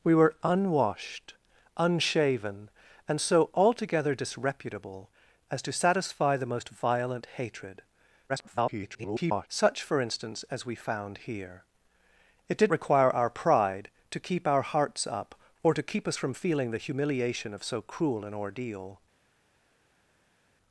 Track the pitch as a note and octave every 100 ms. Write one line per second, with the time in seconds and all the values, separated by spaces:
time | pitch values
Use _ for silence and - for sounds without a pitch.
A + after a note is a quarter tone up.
0 | E3+ D#3+ D#3+ - E3 F3+ G3 D3+ A2 G2
1 | - - - - _ _ _ - E3+ E3+
2 | - E3+ C#3+ B2+ G#2 G2+ G#2 _ - -
3 | - D3+ - F3 D3+ - G#3 A#3 G#3+ E3
4 | D3 B2+ C3 - C3 C3+ B2 G#2 G2+ F#2+
5 | F#2+ _ _ _ _ C3+ - - F3 F#3+
6 | - - C#3+ C#3 B2 A#2+ - A2+ A#2+ B2
7 | B2 B2 - - A#2+ - G2 F#2+ _ _
8 | _ _ _ C3+ - - A#2 A2 F#2+ -
9 | G2 G#2+ E3+ G2+ - - G#3+ - - D3+
10 | A#2 - A2+ G#2+ - B2 B2+ A2+ - A2
11 | G2+ G2 - G#2+ F#2 F2+ _ _ _ _
12 | _ _ _ _ _ - G#3+ D#3 - C#3+
13 | C3 B2+ A#2+ - E3+ C3 G2 F#2+ G2+ _
14 | _ E3 - F3+ D3+ C#3 A#2+ D#3 C#3+ -
15 | - G#2+ - - _ _ E3 D#3 - -
16 | - - D3 A#2+ F#3 D3 B2 A2 - C3
17 | D3 C3 A#2+ A#2 A2+ G#2 - A#2 - -
18 | D#3+ A2 G#2 G#2 G2+ G#2 B2 G2+ F#2+ G2
19 | _ _ _ _ _ _ _ _ _ _
20 | _ _ _ _ _ _ _